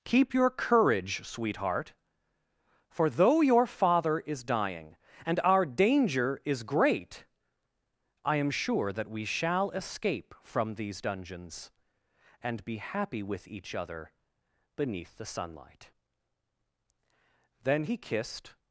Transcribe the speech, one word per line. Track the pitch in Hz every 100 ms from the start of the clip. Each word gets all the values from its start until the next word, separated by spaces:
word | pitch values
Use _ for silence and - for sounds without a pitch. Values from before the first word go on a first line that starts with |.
Keep | - 247 269
your | 254 254
courage, | 254 - 233 175 104 92 -
sweetheart, | - - 110 98 98 92 156 _ _ _ _ _ _ _ _ _ _
for | - 156
though | 123 196 320
your | 285 240 240
father | - 180 175 165 156
is | - 143
dying | 120 120 98 85 78 - _ -
and | - 165
our | 175 190
danger | 165 120 202 285 226 131 123 135
is | - 131
great, | 107 143 262 143 90 - - _ _ _ _ _ _ _ _ _
I | 151
am | 151 143
sure | - - 220 98
that | 98 107
we | 110
shall | 107 - 165 180 196
escape | 190 - - 214 120 - -
from | - 131 110
these | 107 104 98
dungeons | 110 98 87 90 87 - - _ _ _ _ _ _ _
and | 127 113
be | 113 110
happy | - 202 202 113
with | 101 95 -
each | 104 -
other | 104 87 82 78 _ _ _ _ _ _
beneath | - 139 95 85 -
the |
sunlight." | 107 - 87 78 69 _ - _ _ _ _ _ _ _ _ _ _ _ _ _ _ _ _ _
Then | 131 151
he | 156 233
kissed | - 110 120 - - _ _